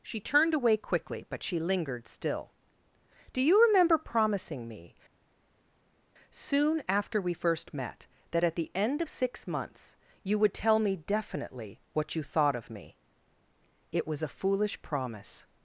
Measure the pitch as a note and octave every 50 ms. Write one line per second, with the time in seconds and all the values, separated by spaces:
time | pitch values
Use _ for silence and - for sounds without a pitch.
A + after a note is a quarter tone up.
0 | _ - - G#3+ _ - - D4 D#4+ E4 D#4+ C#4+ A#3+ A#3 A3 G#3+ - - - E3
1 | - - A#2 G#2+ - _ - B2+ - - F#3 E3 E3 F3 F#3+ F#3 D#3+ C#3 B2+ A#2+
2 | A2+ - - - - D3+ B2+ F2+ C2 - _ _ _ _ _ _ _ _ _ _
3 | _ _ _ - - - - B3+ C4 D4 F#4 G#4+ A#4 A4 G#4 F#4+ F4 E4 E4 D4
4 | - - - A#3 A3 G#3+ G#3 F#3+ - - D#3 B2+ A#2 A#2 A2+ F2 E2+ F2 _ _
5 | _ _ _ _ _ _ _ _ _ _ _ _ _ _ _ _ _ _ _ _
6 | _ _ _ - - _ - - - - C#4 C#4+ D4 D4+ D#4+ D#4+ - - G3 G3+
7 | G3+ - - G#3 F3+ F3+ F3 - - E3+ E3 - - - - C#3+ B2+ G2+ - _
8 | - _ _ _ _ _ - E3+ E3+ E3 - F#3 D#3+ - _ F#3 G3+ A#3+ C#4+ D4
9 | E4 - - - B3+ A#3+ - - - - E3 C#3 A2 - - - - - - _
10 | _ _ _ _ _ F#3 G#3 G#3 G#3+ G3+ - - - A3+ A3 A3 A3 G3+ G3 E3
11 | D3+ - G3+ G#3+ G#3+ - - D3+ A#2+ - - B2+ A2+ G2+ F#2+ _ _ _ _ D3+
12 | D3+ - - E3 D3 - - D#3+ D3 C#3+ C3+ A#2+ - - A2+ G2+ D2+ D#2 - _
13 | _ _ _ _ _ _ _ _ _ _ _ _ _ _ _ _ _ _ - F3
14 | - D#3+ D#3 D3 D#3+ C#3+ - - - G3 G3 G3 G#3 G#3 - - - - D#3 C#3
15 | C3 A#2+ A2+ G2+ G2+ - - - - _ _ _